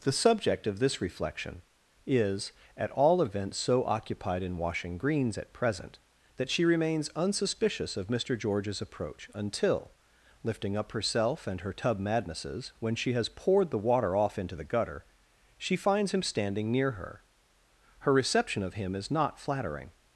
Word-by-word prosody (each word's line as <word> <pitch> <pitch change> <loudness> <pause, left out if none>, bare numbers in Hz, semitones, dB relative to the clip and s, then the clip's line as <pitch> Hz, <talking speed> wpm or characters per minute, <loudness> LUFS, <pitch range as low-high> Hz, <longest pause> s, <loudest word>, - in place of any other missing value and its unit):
The 135 - +2
subject 225 - +4
of 105 -3 -2
this 135 +1 +2
reflection 90 0 -5 0.5
is 105 -6 +1 0.2
at - - -3
all 160 +6 +6
events 100 - -2
so 125 0 +3
occupied 100 -4 -2
in 90 -1 -5
washing 85 +1 -3
greens 135 - +1
at - - -9
present - - -2 0.4
that 130 0 -2
she 170 +5 +3
remains 160 -2 +3
unsuspicious 200 +5 0
of 100 +1 -5
Mister 125 +2 0
George's 100 -3 -2
approach - - -9
until, 105 -1 0 0.5
lifting 105 -3 -3
up 105 - -3
herself - - +1
and 95 -2 -5
her 95 - -5
tub 115 +3 -1
madnesses 105 +3 -3
when 115 0 -1
she 125 +2 0
has 115 -3 +1
poured 190 -1 +3
the 115 - -1
water 120 -2 +3
off 105 +1 +2
into 95 -1 -6
the 80 - -9
gutter, 70 - -2 0.5
she 185 - +1
finds 200 +2 +2
him 190 -1 +2
standing 105 - -1
near 135 +2 +3
her. 95 -9 -12 0.8
Her 140 - +4
reception 135 - +3
of 95 -1 -5
him 95 -2 -4
is 100 +5 -6
not 150 -1 +1
flattering. 135 - -4
115 Hz, 165 wpm, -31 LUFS, 100-145 Hz, 0.8 s, all